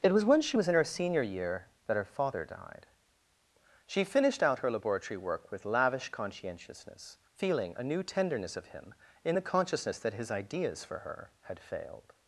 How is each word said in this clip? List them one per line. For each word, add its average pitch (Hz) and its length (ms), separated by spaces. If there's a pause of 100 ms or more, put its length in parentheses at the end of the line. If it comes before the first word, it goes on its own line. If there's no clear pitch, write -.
It 190 100
was 208 120
when 285 160
she 294 160
was 190 140
in 175 60
her 156 100
senior 175 380
year 92 440 (200)
that 107 100
her 101 80
father 123 400
died. - 420 (1000)
She 196 180
finished 277 380
out 139 160
her 127 120
laboratory 101 460
work 90 340
with 98 140
lavish 123 460
conscientiousness, - 1040 (180)
feeling 127 420
a 123 80
new 156 180
tenderness 160 540
of 90 100
him - 280 (300)
in 165 120
the 185 80
consciousness 180 560
that 110 160
his 110 180
ideas 104 520
for - 160
her - 300 (120)
had - 180
failed. - 540 (140)